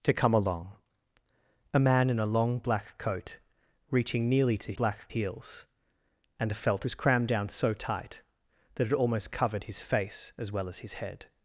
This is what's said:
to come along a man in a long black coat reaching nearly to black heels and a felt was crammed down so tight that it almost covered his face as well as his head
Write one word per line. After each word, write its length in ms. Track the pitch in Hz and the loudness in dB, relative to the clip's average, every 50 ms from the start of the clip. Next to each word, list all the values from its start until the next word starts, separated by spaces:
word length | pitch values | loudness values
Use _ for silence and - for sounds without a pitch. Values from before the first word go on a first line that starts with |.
| - | 2
to 100 | - 131 | 2 2
come 200 | - - 117 113 | 4 4 4 4
along 400 | 110 98 95 87 85 85 98 104 - _ _ _ _ _ _ _ _ _ _ _ _ _ _ _ _ _ _ - | 4 4 2 -2 -2 -6 -12 -16 -20 _ _ _ _ _ _ _ _ _ _ _ _ _ _ _ _ _ _ 2
a 60 | 143 | 4
man 300 | 135 131 131 127 127 131 | 6 6 6 6 4 4
in 100 | 123 113 | 2 2
a 60 | 107 | 0
long 340 | 107 110 113 113 120 120 117 | 2 2 2 2 2 0 0
black 380 | - 123 113 101 - - - | 0 0 0 0 0 -8 -16
coat 400 | - - 113 98 90 - - - - _ _ _ _ _ _ _ _ _ _ | -6 -4 -4 -4 -4 -8 -12 -18 -18 _ _ _ _ _ _ _ _ _ _
reaching 380 | 135 127 117 - - 117 117 | 0 0 0 0 -2 0 2
nearly 300 | 120 131 135 135 123 113 | 2 4 4 4 2 2
to 160 | - - - | 0 -2 -8
black 380 | 101 - 120 107 101 - - _ | -4 0 0 0 -2 -4 -14 _
heels 580 | - 117 104 92 73 - - - - - - _ _ _ _ _ _ _ _ _ _ _ _ _ _ - | -4 -4 -4 -4 -6 -8 -12 -12 -12 -12 -14 _ _ _ _ _ _ _ _ _ _ _ _ _ _ -4
and 100 | 120 107 | -2 -2
a 40 | 104 | -2
felt 300 | - - 123 98 98 - | 0 0 0 0 0 -2
was 100 | 123 - | -6 -6
crammed 340 | - - 135 127 123 120 | 0 2 2 4 4 2
down 200 | 117 117 104 101 | 2 0 0 0
so 260 | 101 - - - 117 107 | -2 -2 0 0 0 0
tight 480 | - - - 107 90 90 - - - _ _ _ _ _ _ _ _ _ _ _ | -2 -4 -6 -4 -6 -6 -12 -18 -20 _ _ _ _ _ _ _ _ _ _ _
that 120 | - 123 | -2 0
it 60 | 107 135 | 0 2
almost 380 | 139 127 120 117 107 - - | 2 2 0 0 -2 -4 -6
covered 320 | - - 131 107 107 101 - | -2 -2 -2 -2 -2 -6 -8
his 160 | - 98 - | -8 -10 -10
face 520 | - - 127 110 98 101 - - - - _ | -4 -2 -2 -2 -2 -4 -8 -10 -12 -12 _
as 140 | - 120 101 | -10 -8 -6
well 160 | 101 101 95 | -4 -6 -6
as 120 | 92 90 - | -6 -8 -10
his 140 | - 101 - | -10 -10 -10
head 320 | - 110 95 95 - - _ _ _ | -8 -10 -10 -10 -14 -20 _ _ _